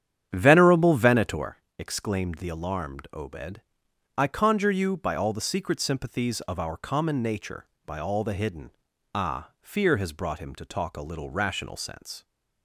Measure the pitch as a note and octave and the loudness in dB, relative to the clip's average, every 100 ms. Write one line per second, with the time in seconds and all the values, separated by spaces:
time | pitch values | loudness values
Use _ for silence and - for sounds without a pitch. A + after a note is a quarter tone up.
0 | _ _ _ F#2 A#2+ D#3+ F3 F3 E3+ C#3+ | _ _ _ 4 8 10 10 8 6 6
1 | A#2+ A#2+ G2+ D#2 C#2 - _ - - - | 6 6 2 -2 -6 -10 _ -14 -10 -6
2 | - G2 F2+ D#2+ F2+ D#2+ F2 F#2+ D2 C#2 | -2 -2 -2 -4 -6 -6 -4 -4 -6 -10
3 | - D#2 C#2+ - D2+ G#2+ _ _ _ _ | -14 -12 -12 -10 -12 -12 _ _ _ _
4 | _ - C#3 - G#3+ G#3+ G3+ F#3+ F#3+ F#3 | _ -4 -2 2 2 4 0 0 0 0
5 | F2+ D#2 G#2 A2 - G3 F#3 E3 - C3+ | -2 0 -2 -2 -4 -4 -2 -4 -2 -4
6 | B2 - A#2+ A2+ - F2+ E2 E2 - C#3 | -4 -4 -4 -4 -6 -6 -4 -6 -4 -2
7 | D#3+ C#3+ A2+ G#2+ - - _ _ - D2+ | -2 -2 -2 -4 -8 -14 _ _ -12 -8
8 | E2 G#2 A2 F#2 G#2+ D#2+ B1 _ _ _ | -2 -2 -2 -2 -4 -6 -16 _ _ _
9 | _ G2+ F2+ C2 - _ - G#3 F#3+ A#2+ | _ -4 -4 -6 -10 _ -6 0 2 2
10 | F2+ D2+ F2 D2+ C#2 - - - E2 - | 0 -4 -6 -6 -10 -14 -8 -6 -6 -8
11 | D2 E2 C#2+ D#2+ G2+ - - - - - | -10 -8 -6 -2 -2 -2 -10 -12 -12 -14
12 | - - _ _ _ _ | -16 -18 _ _ _ _